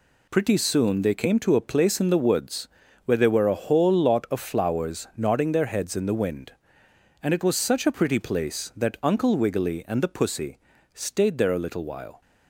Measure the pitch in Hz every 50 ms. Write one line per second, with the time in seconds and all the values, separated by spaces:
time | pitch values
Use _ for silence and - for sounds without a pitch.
0 | _ _ _ _ _ _ - 190 202 - 214 175 - - - 147 123 104 95 98
1 | 98 107 104 - - 175 208 226 - - 113 92 - - - 143 165 208 - -
2 | 190 180 180 165 123 117 101 80 69 67 - - - _ _ _ _ _ _ _
3 | _ - 123 113 120 113 110 110 104 104 98 - - - 151 160 170 180 190 180
4 | 156 127 117 117 - _ 135 120 - - - 113 92 87 85 82 82 80 82 -
5 | - - _ - 110 107 113 127 151 156 156 160 156 113 110 101 90 90 - 95
6 | 92 98 110 110 107 90 76 69 65 - - _ _ _ _ _ _ _ _ _
7 | _ _ _ _ - 147 165 175 - 185 165 - - - 254 254 - 311 - -
8 | 170 139 135 113 - - 101 87 80 73 - - - - _ 107 117 113 - -
9 | - 147 196 226 - 254 220 147 113 104 90 98 92 87 82 85 - - 107 123
10 | 165 180 _ - 120 104 - - 80 69 65 _ _ _ _ _ _ _ _ -
11 | - - _ - 202 214 165 127 110 92 90 90 87 82 - 90 80 73 69 65
12 | 64 53 - - _ _ _ _ _